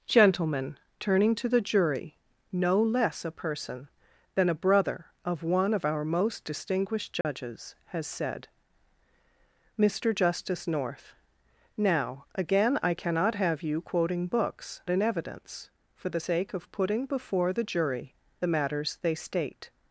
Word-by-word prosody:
Gentlemen 165 - +5 0.2
(turning 205 +3 +4
to 240 +2 -2
the 245 0 +5
jury), 170 - +1 0.3
no 180 +2 +3
less 230 +1 +2
a 165 - -3
person 150 -5 -6 0.5
than 185 -2 +4
a 170 - +2
brother 190 0 +3 0.2
of 175 -2 -3
one 185 +5 +3
of 190 - -2
our 150 0 0
most 175 +8 0
distinguished 190 +7 -2
judges 130 -8 -5
has - - -5
said - - -5 1.3
Mister 215 +2 +3
Justice 175 -2 0
North: 145 -8 -4 0.6
Now, 150 - +1
again, 200 - +3
I 175 -1 +2
cannot 170 +6 +1
have 170 -7 +1
you 155 -1 -1
quoting 175 +1 0
books 220 +5 -2
in 180 +2 +3
evidence, 210 -6 -4 0.2
for - - -6
the 170 - -2
sake 170 +3 -1
of 180 -3 -7
putting 210 +6 0
before 190 -10 0
the 235 - 0
jury 145 - -2 0.3
the 180 - 0
matters 150 -2 0
they 165 -2 +1
state. 160 - -5
180 Hz, 140 wpm, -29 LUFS, 160-205 Hz, 1.3 s, Gentlemen